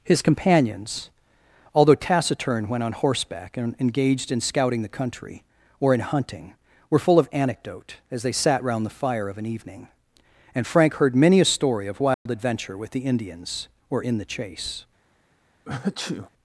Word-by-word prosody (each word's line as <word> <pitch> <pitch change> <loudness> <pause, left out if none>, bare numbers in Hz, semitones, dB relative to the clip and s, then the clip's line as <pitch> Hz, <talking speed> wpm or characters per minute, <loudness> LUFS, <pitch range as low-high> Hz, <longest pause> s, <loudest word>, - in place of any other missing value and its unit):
His 175 -7 +4
companions, 140 - +2 0.7
although 150 -1 +9
taciturn 130 - 0
when 120 +1 -3
on 115 0 -3
horseback 135 +1 -3
and 120 -1 -5
engaged 135 +1 0
in 120 -3 -1
scouting 125 -3 0
the 105 - -7
country, 130 0 -8 0.4
or 135 -2 +4
in 125 - +2
hunting, 135 +3 -5 0.3
were 150 - +4
full 175 +1 +6
of 140 - +2
anecdote 135 -4 -5
as 125 -1 -7
they 130 - -1
sat 130 0 +2
round 115 -3 -2
the 110 - -10
fire 115 -7 -3
of 100 - -12
an 110 - -8
evening, 115 0 -10 0.7
and 125 -3 -3
Frank 160 -3 +5
heard 140 -5 +2
many 170 +8 +8
a 175 - +6
story 115 -12 +2
of 100 -1 -9
wild 130 -3 0
adventure 115 -4 -4
with 110 +1 -11
the 130 - -4
Indians 110 -10 -5 0.2
or - - -2
in 120 -2 -2
the 100 - -8
chase. - - -8
125 Hz, 165 wpm, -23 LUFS, 115-140 Hz, 0.7 s, although